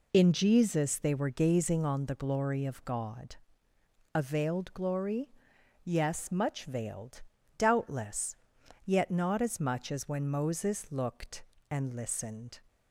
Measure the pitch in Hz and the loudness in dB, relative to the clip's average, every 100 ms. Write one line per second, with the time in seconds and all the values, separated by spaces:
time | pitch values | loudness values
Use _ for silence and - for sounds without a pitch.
0 | _ 190 180 156 196 233 220 156 143 - | _ 8 8 6 6 6 6 2 0 0
1 | 156 139 143 - 160 175 160 165 156 139 | -2 0 -2 2 4 4 2 0 2 0
2 | 139 135 139 139 139 139 135 131 - 120 | -2 -4 -2 0 0 -2 -4 -6 -6 -6
3 | 110 113 - - - _ _ _ _ _ | -6 -10 -16 -18 -20 _ _ _ _ _
4 | _ 160 135 151 151 180 185 - 185 185 | _ -4 -2 0 0 -2 -6 -4 -2 -2
5 | 196 220 285 - _ _ _ _ - 165 | -2 -4 -6 -14 _ _ _ _ -2 0
6 | 151 170 - 180 247 - - 127 107 101 | 0 -2 -4 -2 -2 -4 -8 -6 -6 -10
7 | 120 - - _ _ - 220 233 - 135 | -14 -16 -18 _ _ 0 4 4 0 -6
8 | 107 - - - _ _ - - - 190 | -6 -6 -8 -10 _ _ -20 -14 0 2
9 | - 175 175 208 240 - 139 127 - 143 | 2 0 0 0 -2 0 -2 -2 -4 -6
10 | - 143 143 143 151 165 202 208 - 135 | -4 -4 -2 0 0 0 -2 -4 -6 -4
11 | 123 _ - - - _ _ 143 135 120 | -4 _ -14 -14 -16 _ _ -4 -4 -4
12 | 113 - 113 110 120 - _ _ _ | -6 -6 -6 -10 -14 -18 _ _ _